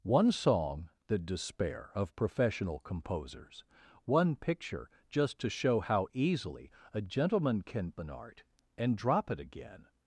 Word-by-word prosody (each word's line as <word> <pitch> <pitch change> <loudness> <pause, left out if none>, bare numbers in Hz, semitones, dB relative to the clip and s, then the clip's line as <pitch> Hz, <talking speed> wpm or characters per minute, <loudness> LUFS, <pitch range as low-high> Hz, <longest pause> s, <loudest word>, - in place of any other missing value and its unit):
One 230 +5 +7
song 80 - +2 0.2
the 105 - +2
despair 90 0 -4
of 100 -1 -3
professional 105 - 0
composers. 85 -4 -8 0.4
One 160 +4 +5
picture 165 +5 -4 0.2
just 145 -3 +1
to 125 - -1
show 120 +2 +3
how 100 -1 +1
easily 130 - -1 0.2
a 105 - -3
gentleman 135 - +2
can 85 -1 -6
an 80 -3 -8
art - - -14 0.3
and 120 -1 +1
drop 155 - +2
it - - -2
again. - - -15
110 Hz, 135 wpm, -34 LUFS, 95-145 Hz, 0.4 s, One